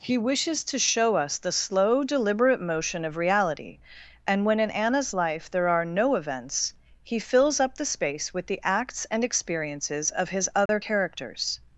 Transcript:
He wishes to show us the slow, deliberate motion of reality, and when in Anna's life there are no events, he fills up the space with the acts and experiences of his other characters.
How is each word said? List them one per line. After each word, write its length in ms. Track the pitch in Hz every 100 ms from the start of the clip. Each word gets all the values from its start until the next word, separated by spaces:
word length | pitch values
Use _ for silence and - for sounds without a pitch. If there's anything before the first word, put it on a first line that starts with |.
He 140 | - 247
wishes 460 | 220 277 339 311
to 160 | - 262
show 360 | - 226 226
us 220 | 190 143 -
the 140 | 185
slow, 520 | - - 190 202 254
deliberate 560 | 277 285 208 208 254 254
motion 460 | 175 160 160 170
of 120 | 160 156
reality, 600 | 170 208 180 147 92 - - - - -
and 220 | - 196 208
when 120 | 220
in 120 | 214
Anna's 420 | - 226 269 262
life 380 | 190 170 156 -
there 160 | 185 175
are 160 | 170
no 300 | 170 175 254
events, 580 | 226 151 131 123 - - - - -
he 160 | - 233
fills 400 | - 254 285 277
up 160 | 262
the 100 | -
space 480 | 294 - 151 151 -
with 140 | 185 175
the 120 | 196
acts 420 | 175 196 254 - -
and 120 | 226
experiences 840 | 240 - - 165 151 147 - 147 156
of 200 | - 180
his 200 | 190 190
other 240 | - 202 214
characters. 840 | - 214 180 - 117 - - - -